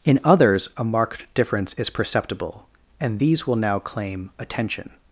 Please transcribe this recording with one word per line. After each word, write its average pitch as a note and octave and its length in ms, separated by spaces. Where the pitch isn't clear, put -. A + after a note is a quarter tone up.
In C#3 200
others C3+ 440
a B2 60
marked A2+ 520
difference G#2 400
is A2+ 140
perceptible, - 760
and A2 180
these D3+ 300
will B2 80
now G#2 240
claim F#2+ 580
attention. - 520